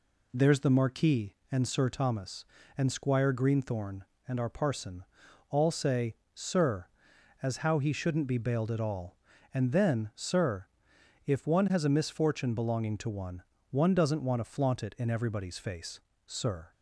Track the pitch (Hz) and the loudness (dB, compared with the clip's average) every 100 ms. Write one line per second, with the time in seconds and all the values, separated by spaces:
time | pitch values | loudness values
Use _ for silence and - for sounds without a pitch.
0 | _ _ _ 127 139 139 143 131 131 - | _ _ _ 4 6 6 6 4 4 2
1 | 160 127 101 _ _ 131 123 - 127 - | 2 2 -2 _ _ -2 0 0 0 0
2 | 131 110 95 - - - - - 135 - | -2 -2 -8 -16 -18 -20 -14 -2 -2 -2
3 | 139 135 139 123 131 139 127 117 101 95 | 0 2 2 2 2 2 0 -4 -4 -10
4 | - _ - 123 117 - 147 - 101 90 | -14 _ -8 -4 -4 -2 -2 -2 -8 -12
5 | - _ - - _ 143 160 - 147 123 | -16 _ -20 -20 _ 0 0 0 0 0
6 | 120 - _ - - 190 151 98 - _ | -2 -6 _ -14 -2 2 2 0 -10 _
7 | _ _ _ _ 135 123 160 160 143 131 | _ _ _ _ -6 -2 0 0 0 0
8 | 175 151 135 123 120 117 110 113 110 98 | 0 0 0 -2 0 -2 -2 -2 -2 -4
9 | 87 _ _ _ _ 135 127 160 202 117 | -10 _ _ _ _ 0 2 4 4 2
10 | 107 - - 180 156 95 - _ _ _ | -4 -10 -2 2 2 -2 -8 _ _ _
11 | _ _ - 139 - 170 196 185 147 147 | _ _ -2 -2 2 2 2 2 2 2
12 | 151 - 156 - 127 113 117 113 110 107 | 0 0 0 0 -2 0 0 0 -2 -4
13 | 117 101 92 90 - _ _ 131 170 185 | -4 -6 -8 -10 -16 _ _ 2 4 4
14 | 151 151 127 123 110 - 135 127 107 - | 2 2 0 -2 -4 -2 0 0 -6 -4
15 | 117 113 117 104 92 - 113 87 - - | -2 0 -2 -4 -6 -8 -8 -8 -12 -16
16 | _ _ _ - 120 87 80 _ | _ _ _ -4 -4 -4 -12 _